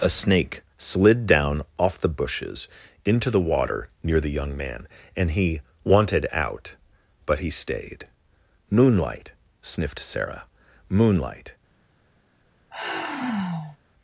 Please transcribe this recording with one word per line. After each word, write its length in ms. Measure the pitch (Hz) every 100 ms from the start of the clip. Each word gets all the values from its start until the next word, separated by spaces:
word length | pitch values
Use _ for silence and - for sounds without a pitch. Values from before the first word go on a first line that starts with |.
A 60 | 92
snake 540 | - - 92 78 - _ _
slid 500 | - 92 101 120 104
down 340 | 78 73 73 - -
off 240 | 90 -
the 80 | 85
bushes 580 | 73 67 - - 50 - - - _
into 240 | - 117 123
the 100 | 104
water 500 | 82 71 60 52 - _
near 180 | 80 80
the 120 | 73
young 260 | 71 71 69
man 300 | 67 57 - - -
and 140 | - 87
he 320 | 90 90 78 - _
"wanted 420 | - 98 104 85 -
out," 460 | 78 64 50 - - _ _ _ _ -
but 140 | 73
he 100 | 85
stayed. 560 | - - 57 - - - _ _ _ _ _ _
"Moonlight!" 640 | 104 135 104 64 53 - _ _ _
sniffed 380 | - - 78 -
Sarah. 460 | - - - - - _ _ _ _
"Moonlight!" 680 | 95 113 92 62 - - - _ _ _ _ _ _ _ _ _ _ _ - - 330 311 294 254 214 180 165 156 147 _ _